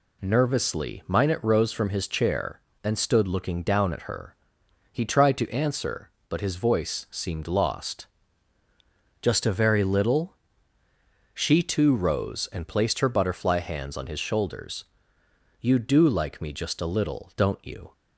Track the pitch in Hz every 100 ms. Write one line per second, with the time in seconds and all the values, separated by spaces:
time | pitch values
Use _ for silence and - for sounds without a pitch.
0 | _ _ 95 113 127 127 - 85 67 50
1 | - 95 147 - 113 110 113 - 104 98
2 | - - 113 67 50 - _ _ 107 110
3 | - 117 95 90 - 87 85 101 98 82
4 | - - - _ _ _ _ _ _ -
5 | 113 143 143 135 117 127 151 - 73 53
6 | - _ _ 85 98 90 117 98 78 -
7 | - - - 80 80 92 85 - - -
8 | - _ _ _ _ _ _ _ _ _
9 | _ _ 120 113 113 98 110 107 95 98
10 | 104 143 175 _ _ _ _ _ _ _
11 | _ _ _ - - 160 175 - 147 123
12 | 87 69 53 - - 92 82 107 113 -
13 | 131 113 92 - 95 90 85 78 69 71
14 | 73 76 - 107 98 - - - - _
15 | _ _ _ _ _ _ 117 127 110 143
16 | 165 95 76 - 78 69 82 - 85 101
17 | 87 64 - - 98 92 - 58 - _
18 | _